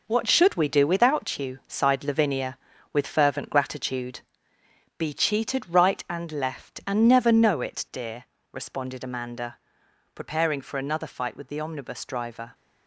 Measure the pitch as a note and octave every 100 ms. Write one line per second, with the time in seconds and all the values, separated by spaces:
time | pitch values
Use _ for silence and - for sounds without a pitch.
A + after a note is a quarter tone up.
0 | _ A3+ A3+ - F#4 - D3 D3 C#3+ F#3+
1 | B3 D4+ - - C3+ C3 _ - C#3 C3+
2 | C#3 C#3 D3 C3+ C3 C3 _ _ _ D3
3 | - - C#3+ C#3 - C#3+ C#3 D3 - C3
4 | B2 B2 _ _ _ _ _ _ _ _
5 | D#3 D3 - G#3+ A3 C4 G3+ F3 F#3 -
6 | - E3+ E3+ D3+ C3 - - - - G3+
7 | A3+ B3+ A#3 A3+ A3+ D3 B2 - - C3
8 | A#2 A#2 - _ _ C3+ - C3+ C3 B2+
9 | C3 B2 A#2+ A#2+ A#2+ - _ _ _ _
10 | _ - C#3+ D#3 E3 C#3+ - C#3 C#3 D#3
11 | D#3 - B2 - C3+ D3 D#3 D#3 B2+ B2+
12 | - B2+ A#2+ A2+ A#2 _ _ _